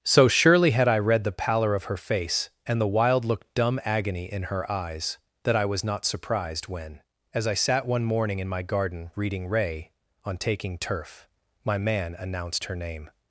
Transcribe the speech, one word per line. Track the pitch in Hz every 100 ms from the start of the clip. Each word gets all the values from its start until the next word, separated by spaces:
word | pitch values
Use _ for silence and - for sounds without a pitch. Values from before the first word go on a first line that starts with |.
So | - - 127
surely | - 165 175 175
had | 120 120
I | 110
read | 104 113
the | 104
pallor | - - 113 110
of | 101
her | - 98
face | - 107 82 - - _
and | - 117
the | 107
wild | 104 120 127
look | 113 110 -
dumb | - 120 131
agony | 104 110 101 90 87
in | 101
her | 92 95 -
eyes | 98 85 80 - - _ _
that | -
I | 110
was | 101 98
not | 107 101
surprised | - - - 107 85 82 -
when, | 90 78 76 _ _ _
as | 120
I | 110
sat | 101 - 131
one | 127 123
morning | 117 113 110 98
in | 95
my | 92
garden | 90 101 95 85 85
reading | - 104 95 90
Ray | 110 92 80 82 _ _ _
on | - 92
Taking | - 104 98 90
Turf, | - 90 76 - - _ _ _
my | 117 101
man | 104 107 87 87
announced | 95 92 85 -
her | -
name. | 90 85 80 76 _ _